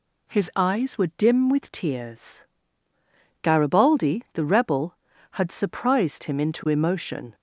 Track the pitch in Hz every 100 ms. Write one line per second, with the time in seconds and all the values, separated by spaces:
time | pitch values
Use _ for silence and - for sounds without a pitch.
0 | _ _ _ 214 175 - 185 208 262 -
1 | 175 - 214 247 254 277 - - 165 127
2 | 120 113 - - _ _ _ _ _ _
3 | _ _ _ _ - 160 147 180 269 311
4 | 147 196 - - 147 208 233 135 165 _
5 | _ _ _ - 175 - 190 - 247 269
6 | 160 - - 139 151 156 156 151 160 185
7 | - - 120 -